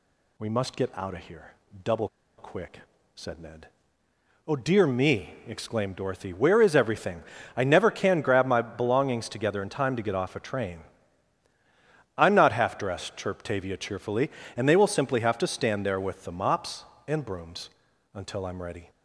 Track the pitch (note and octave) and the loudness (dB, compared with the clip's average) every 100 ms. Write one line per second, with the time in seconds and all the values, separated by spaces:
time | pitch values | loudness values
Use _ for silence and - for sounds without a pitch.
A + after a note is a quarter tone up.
0 | _ _ _ _ G#2+ A#2 C3 - B2+ - | _ _ _ _ -2 -2 -2 -2 -4 -2
1 | F#2+ E2+ - D#2+ - _ _ G2+ G#2 A2 | -8 -8 -14 -20 -20 _ _ -10 -2 -2
2 | G#2 _ _ _ - G2+ E2 - - _ | -2 _ _ _ -12 -12 -12 -18 -20 _
3 | _ - - D#2+ D#2+ D#2 - _ _ _ | _ -16 -14 -12 -16 -18 -20 _ _ _
4 | _ _ _ _ - D3 B2+ G3+ E3 B2 | _ _ _ _ -4 -4 4 4 4 4
5 | D3 A2 E2 - - G#2 - A#2 G2 F#2 | 4 2 -2 -18 -14 -14 -6 -4 -4 -6
6 | F#2+ F#2+ G2 F2+ C#3+ A3 G#3+ D3 A2+ G#2 | -8 -8 -10 0 4 6 6 6 2 -2
7 | G2 E2+ - - - - C3 D#3+ G#3+ - | -6 -10 -16 -20 -10 -2 4 6 4 2
8 | F#3+ E3+ C3+ B2+ C3 A#2+ A#2 - A#2+ B2+ | 2 2 4 4 4 2 0 -4 2 2
9 | C#3 A#2 - G#2 G#2 G2+ G2 - C3+ B2 | 2 -2 -6 -4 -4 -2 -8 -4 -2 -2
10 | G#2+ F#2+ F#2 - - C3+ G2+ E2+ D#2+ _ | -2 -4 -4 -10 -8 -6 -6 -10 -18 _
11 | _ _ _ _ _ _ _ _ _ _ | _ _ _ _ _ _ _ _ _ _
12 | _ - E3 G3+ D3 A2 G#2+ - G2+ F2 | _ 2 4 8 6 4 0 0 -6 -4
13 | - - A2 F#2 - G2+ F#2+ F#2 - G2 | -8 -8 -8 -6 -6 -6 -4 -8 -8 -8
14 | - G#2+ D3+ - - - C3+ F3 G3+ - | -4 -2 -2 -6 -12 -2 4 6 6 2
15 | C3+ B2 A#2 A#2 F3+ - A#2+ G#2 G2 F#2+ | 0 2 2 0 -4 -2 -2 0 0 -2
16 | F#2+ - - F2 G#2+ E3+ - - - _ | -4 -6 -12 -4 -2 -2 -4 -16 -18 _
17 | - D3+ A#2+ F2+ E2+ E2+ - _ _ _ | -6 -6 -6 -10 -10 -16 -18 _ _ _
18 | _ G#2 G2 G#2 F#2 F2+ F2 E2+ E2 _ | _ -14 -10 -8 -8 -8 -10 -12 -18 _